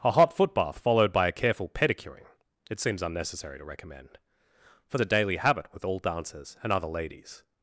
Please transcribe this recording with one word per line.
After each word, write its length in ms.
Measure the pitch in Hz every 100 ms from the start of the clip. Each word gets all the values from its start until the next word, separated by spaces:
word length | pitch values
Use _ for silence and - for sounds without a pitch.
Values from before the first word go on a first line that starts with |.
A 80 | 120
hot 220 | 123 165
foot 220 | - 190
bath 240 | - 80 -
followed 340 | 120 113 104
by 140 | 95 90
a 40 |
careful 380 | - 120 - 90
pedicuring 560 | - 151 - - 67 - _ _ _ _
it 80 | 107
seems 240 | - 95
unnecessary 560 | 85 85 82 - 73 69
to 60 |
recommend, 540 | 73 73 78 69 - - _ _ _ _ - _ _
for 100 | 135
a 60 | 101
daily 320 | 107 101 82
habit 280 | 135 127 -
with 140 | - 95
all 120 | 95
dancers 600 | 90 82 82 76 71 -
and 100 | 113
other 160 | 98 82
ladies. 560 | 82 80 - - - _ _